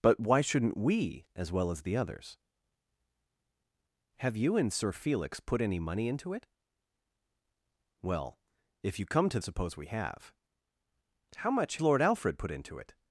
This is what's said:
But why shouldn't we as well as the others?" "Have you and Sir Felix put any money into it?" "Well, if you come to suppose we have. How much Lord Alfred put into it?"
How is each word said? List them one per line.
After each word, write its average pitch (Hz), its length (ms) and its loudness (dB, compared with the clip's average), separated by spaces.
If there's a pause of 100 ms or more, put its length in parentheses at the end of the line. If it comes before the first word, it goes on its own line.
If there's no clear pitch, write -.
But 113 180 6
why 117 220 4
shouldn't 123 360 2
we 127 480 0 (100)
as 85 160 -4
well 90 180 2
as 82 140 -4
the 90 120 -2
others?" - 440 -6 (1800)
"Have 123 200 -2
you 143 220 2
and 135 160 2
Sir 104 180 0
Felix 92 480 -2
put 120 220 -2
any 101 160 0
money 87 300 -2
into 143 260 -6
it?" 233 140 -10 (1500)
"Well, 78 380 -4 (420)
if 98 160 -4
you 98 80 -2
come 175 240 2
to 117 140 0
suppose 87 320 -6
we 73 120 -12
have. - 460 -6 (1000)
How - 140 -4
much 247 320 0
Lord 147 200 6
Alfred 160 380 2
put 80 140 -4
into 71 260 -10
it?" - 160 -18 (160)